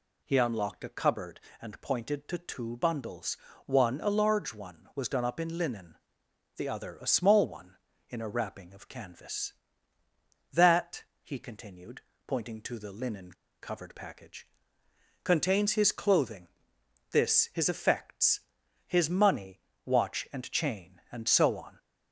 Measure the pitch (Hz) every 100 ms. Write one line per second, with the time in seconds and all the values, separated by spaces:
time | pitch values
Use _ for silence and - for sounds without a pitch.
0 | _ _ _ 135 120 113 104 - 117 -
1 | 156 110 90 - - - 117 - - 123
2 | 113 143 - 175 - - 117 120 165 156
3 | 117 87 - - - - - 135 120 139
4 | 208 208 214 214 156 107 92 - - -
5 | 123 131 120 123 165 165 160 107 87 -
6 | _ _ _ _ _ - 139 110 95 -
7 | 127 - 185 214 131 78 - _ _ _
8 | _ 120 110 117 107 - 92 98 - 127
9 | 92 92 - - - _ _ _ _ _
10 | _ _ _ _ _ 147 175 170 - -
11 | - _ - 131 - 107 107 90 90 127
12 | _ _ - 131 113 110 - 117 101 98
13 | 123 104 92 - _ _ - 110 90 -
14 | - - - - - _ _ _ _ _
15 | _ _ - 170 185 196 208 - 208 -
16 | 202 185 123 98 87 _ _ _ _ _
17 | _ 156 120 - - - 156 170 - 143
18 | - _ - - _ _ _ _ _ 180
19 | 151 180 208 127 95 95 _ _ - 127
20 | 98 - - 135 - - 156 104 87 -
21 | _ 120 110 - 151 98 82 - _ _
22 | _